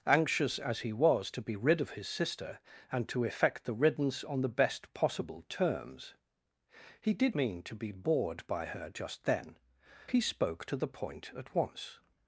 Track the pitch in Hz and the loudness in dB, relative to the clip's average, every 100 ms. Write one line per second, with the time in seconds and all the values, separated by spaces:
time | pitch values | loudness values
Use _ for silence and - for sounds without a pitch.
0 | - 147 156 - 139 - 131 113 117 107 | 6 6 6 2 0 0 -4 -2 -4 4
1 | 160 120 98 - 113 104 127 165 139 - | 6 6 0 -6 -4 0 4 4 2 -4
2 | 98 - 165 - 78 - - - - 127 | -8 -2 -4 -2 -8 -10 -16 -20 -6 -4
3 | 110 127 120 - - - - 113 156 156 | -2 0 -2 2 0 0 -6 2 2 4
4 | 139 127 - 139 127 117 127 - - - | -2 -2 -4 -2 0 2 2 0 -12 -2
5 | 156 - 165 160 - - 175 85 123 131 | 0 0 -6 -8 -10 0 0 0 -6 -14
6 | - _ _ _ _ _ _ - - - | -18 _ _ _ _ _ _ -20 -20 -4
7 | 220 208 262 151 123 87 - 107 110 95 | -2 2 2 4 0 0 -8 -8 -6 -4
8 | 123 151 92 87 - 90 82 95 80 - | 0 2 2 -4 -4 -4 -4 -6 -10 -8
9 | 80 - - 110 78 - _ _ - - | -8 -4 0 0 -2 -20 _ _ -20 -20
10 | - 247 - - 92 82 - 139 - - | 0 0 0 0 0 0 -6 -4 -4 -4
11 | 80 71 - - 127 175 123 - - - | -8 -8 -12 -12 -4 -2 -2 -6 -16 -18
12 | _ _ | _ _